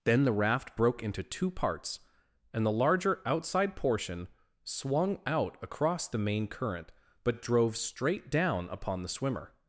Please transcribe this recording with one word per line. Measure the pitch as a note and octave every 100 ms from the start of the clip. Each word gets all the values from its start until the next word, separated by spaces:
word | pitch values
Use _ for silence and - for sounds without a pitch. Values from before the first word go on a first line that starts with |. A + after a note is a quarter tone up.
Then | - A#2+
the | C3+
raft | G#2 G#2 B2 - -
broke | A#2 -
into | G#2+ G2
two | F#2 - F#2
parts, | - A2 D#2+ - - - _ _ _ _
and | A2+ A2
the |
larger | G#2+ C#3 F3+ G3 F3+ -
outside | D#3+ - F#3 G3 -
portion | C3+ A2 - F2 F2+ _ _ _
swung | - - C3+ C#3 F#3+ G3+ -
out | D#3 F#2+ -
across | A2+ - D#3 F3 -
the | A2+
main | G#2 G#2+ G#2+
current | - A#2+ F2 - - _ _
but | - A2
drove | - A#2+ A#2 A2
straight | - - C3+ G3+ -
down | D3+ F3+ G2 F2
upon | G2 - F#2
the | F2+
swimmer. | - C3+ G2 - _